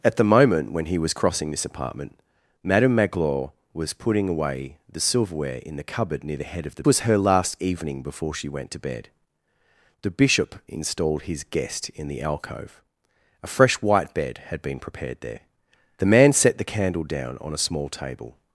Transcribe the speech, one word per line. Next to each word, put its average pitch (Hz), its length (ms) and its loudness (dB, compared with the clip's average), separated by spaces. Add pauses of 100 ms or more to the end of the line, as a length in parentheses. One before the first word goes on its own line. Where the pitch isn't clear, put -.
At - 120 4
the - 80 2
moment 104 480 6
when 80 160 -4
he 87 100 0
was 80 160 0
crossing 82 380 -2
this 73 140 -6
apartment, - 540 -10 (440)
Madame 113 320 4
Magloire 78 560 0 (200)
was 82 220 -6
putting 104 340 0
away 71 500 -4 (140)
the - 80 -10
silverware 76 640 -2
in 78 120 -12
the 71 80 -8
cupboard 82 400 -4
near 76 140 -6
the 67 160 -8
head 82 120 -6
of 71 80 -8
the 78 100 -14
was 143 160 4
her 110 180 2
last 95 420 2
evening 82 440 -4
before 76 320 -6
she - 140 -8
went 69 240 -8
to 67 60 -12
bed. 60 300 -8 (920)
The 101 80 -2
Bishop - 480 2 (100)
installed 78 540 -4
his 76 200 -8
guest - 480 -6
in 73 180 -10
the 69 120 -8
alcove. - 600 -8 (600)
A 95 40 -14
fresh - 300 6
white 101 360 2
bed 67 360 -4
had 78 120 -6
been 67 180 -6
prepared - 440 -10
there. 57 180 -10 (560)
The 95 100 2
man 131 260 10
set - 260 4
the 92 60 -4
candle 90 400 -2
down 67 360 -6
on 76 140 -8
a - 120 -4
small 73 220 -4
table. 60 480 -12 (180)